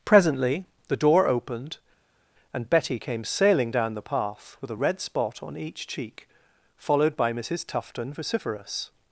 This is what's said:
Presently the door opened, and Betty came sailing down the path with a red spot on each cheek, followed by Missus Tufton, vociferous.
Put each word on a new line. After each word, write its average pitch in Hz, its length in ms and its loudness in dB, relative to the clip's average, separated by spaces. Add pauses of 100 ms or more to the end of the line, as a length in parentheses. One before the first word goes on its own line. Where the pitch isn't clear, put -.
Presently 156 600 4 (220)
the 139 100 0
door 160 300 6
opened, 123 500 -4 (760)
and 120 160 -6
Betty 151 300 2
came 113 260 -6
sailing 147 480 2
down 113 220 0
the 107 80 -6
path 107 580 -4
with 120 120 -10
a 110 40 -4
red 147 260 -2
spot - 440 -4
on 151 140 -10
each 160 300 -10
cheek, - 400 -10 (500)
followed 151 400 0
by 117 160 2
Missus - 320 -6
Tufton, 123 480 -6
vociferous. - 760 -6 (220)